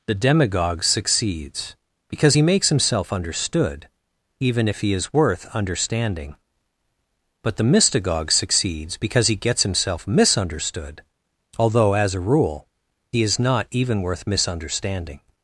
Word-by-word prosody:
The 110 - -1
demagogue 100 - +1
succeeds 80 -10 0 0.3
because 150 -2 +3
he 150 - +5
makes 185 +4 +4
himself 145 -5 +1
understood, 85 -5 -3 0.5
even 120 -4 0
if 100 - -4
he 105 -1 -1
is 95 +3 -4
worth 150 -3 +1
understanding. 95 -5 -4 1.1
But - - -4
the - - -2
mystagogue 80 -1 +3
succeeds 80 +2 +1
because 115 0 +2
he 110 - 0
gets 120 +5 +1
himself 95 -2 -2
misunderstood; 85 - 0 0.6
although, 115 -2 +3
as 100 -2 0
a 95 - -5
rule, 90 - 0 0.5
he 120 -2 +1
is 105 -2 +1
not 125 +1 0
even 125 -5 -2
worth 90 -1 -6
misunderstanding. 85 -4 -3
100 Hz, 130 wpm, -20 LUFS, 85-120 Hz, 1.1 s, he